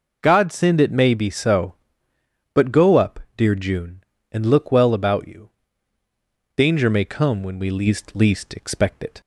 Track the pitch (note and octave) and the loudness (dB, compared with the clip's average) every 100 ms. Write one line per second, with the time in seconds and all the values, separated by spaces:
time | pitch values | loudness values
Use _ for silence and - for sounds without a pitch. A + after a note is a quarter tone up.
0 | _ _ D3+ F#3 F#3+ - F3 E3+ C3 A#2+ | _ _ 2 2 2 -2 0 2 2 2
1 | B2+ A2+ G#2 - A#2 G2 F2+ _ _ _ | 2 2 -4 -4 0 0 -2 _ _ _
2 | _ _ _ _ _ - B2+ C#3+ F#3 D#3 | _ _ _ _ _ -2 2 2 4 4
3 | G2+ - - - A2 G2+ F#2+ F#2 E2+ F#2 | 2 -6 -20 -2 -2 0 -4 -6 -8 -18
4 | _ _ _ A2+ A2+ C#3+ - B2+ B2 A2 | _ _ _ -4 0 0 2 2 2 0
5 | G2+ G2+ - F#2 G#2 _ _ _ _ _ | -2 -4 -6 -20 -20 _ _ _ _ _
6 | _ _ _ _ _ - C#3+ D#3+ A#2+ G#2 | _ _ _ _ _ -2 0 2 0 0
7 | F#2+ - D3+ G#2 F#2+ F#2 F#2+ F#2+ G#2 G2+ | -2 -2 -2 -2 -8 -6 -6 -2 -2 -2
8 | - G2+ G#2+ F#2+ - - - - G#2+ _ | -6 0 0 0 -6 -16 -14 -2 -4 _
9 | - - | -14 -14